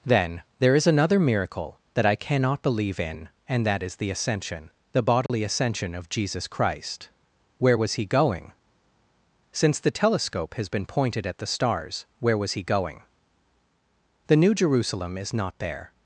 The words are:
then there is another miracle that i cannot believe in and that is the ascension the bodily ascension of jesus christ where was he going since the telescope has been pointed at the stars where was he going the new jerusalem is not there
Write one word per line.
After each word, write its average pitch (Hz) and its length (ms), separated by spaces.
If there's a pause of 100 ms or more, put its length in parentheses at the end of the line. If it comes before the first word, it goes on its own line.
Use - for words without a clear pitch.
then 87 360 (180)
there 131 160
is 151 120
another 165 320
miracle 101 600 (140)
that 113 120
i 104 100
cannot 131 480
believe 107 360
in 80 300 (180)
and 123 180
that 101 180
is 90 140
the 101 140
ascension 90 580 (240)
the 127 100
bodily 120 380
ascension 104 540
of 90 140
jesus 95 380
christ - 600 (520)
where 123 180
was 110 160
he 120 100
going 104 480 (1000)
since 151 260
the - 120
telescope 156 640
has 107 120
been 98 180
pointed 120 400
at 101 120
the - 80
stars 92 600 (140)
where 117 180
was 101 160
he 101 100
going 87 400 (1200)
the 156 80
new 175 180
jerusalem 113 640
is 98 160
not 101 260
there 80 340 (120)